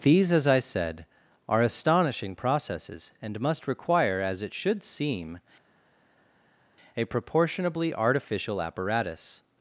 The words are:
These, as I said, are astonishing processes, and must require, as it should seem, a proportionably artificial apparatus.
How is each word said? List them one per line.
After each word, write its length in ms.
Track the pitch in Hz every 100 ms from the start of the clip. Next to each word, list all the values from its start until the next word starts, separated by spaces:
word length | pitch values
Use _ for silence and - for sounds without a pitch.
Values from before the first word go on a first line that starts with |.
These, 300 | 139 175 185
as 160 | 170 139
I 100 | 131
said, 460 | - 98 82 80 - _ _ _ -
are 140 | 110
astonishing 720 | 117 - 156 170 160 - 101
processes, 760 | 92 123 147 - 85 - 82 - _
and 180 | 110 107
must 280 | 135 156 -
require, 540 | 123 - 170 123 92
as 200 | 95 95
it 120 | 101
should 300 | - 185 214
seem, 560 | - - 147 101 82 87 _ _ _ _ _ _ _ _ _ _ _ _ _ _ - -
a 80 |
proportionably 880 | 117 123 - 160 165 - 175 165 165
artificial 680 | - 113 135 - 101 - 98
apparatus. 800 | 82 85 95 117 95 80 - - _ _